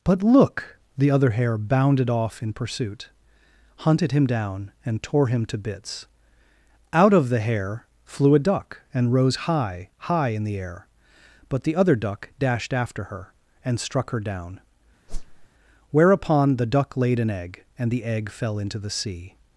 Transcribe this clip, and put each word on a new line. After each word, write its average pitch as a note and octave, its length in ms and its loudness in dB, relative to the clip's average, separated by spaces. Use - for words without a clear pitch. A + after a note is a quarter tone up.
But F#3+ 200 2
look! - 560 4
the C#3 140 4
other C#3 200 4
hare A#2 280 0
bounded C3 500 2
off A2+ 320 -4
in A2 120 -6
pursuit, A2 580 -8
hunted D#3+ 360 2
him C#3+ 120 4
down G2+ 460 -4
and A2+ 200 -4
tore C#3+ 240 0
him A#2 180 0
to A2 140 -8
bits; G2 480 -12
out G3 220 6
of D3 160 4
the A#2+ 100 0
hare G#2+ 460 -4
flew C#3+ 300 4
a D3 60 6
duck - 420 -4
and B2 180 2
rose C3 340 0
high, G2+ 500 -4
high D#3 320 -2
in G#2+ 140 -4
the G#2 140 -4
air, F2 300 -10
but C3 160 -4
the D#3+ 100 -2
other F3+ 200 4
duck G#2 440 -8
dashed B2 340 -2
after A#2+ 320 -4
her, F#2+ 260 -14
and B2 160 -2
struck - 300 -4
her A#2+ 100 -4
down, F#2+ 400 -8
whereupon D3+ 640 4
the B2 120 -2
duck C3+ 300 -2
laid B2 220 0
an A2+ 100 0
egg, F#2 360 -8
and A#2+ 140 -2
the A#2 140 -4
egg A2 260 -4
fell G#2+ 260 -6
into G2+ 220 -6
the G2+ 120 -8
sea. F#2 440 -10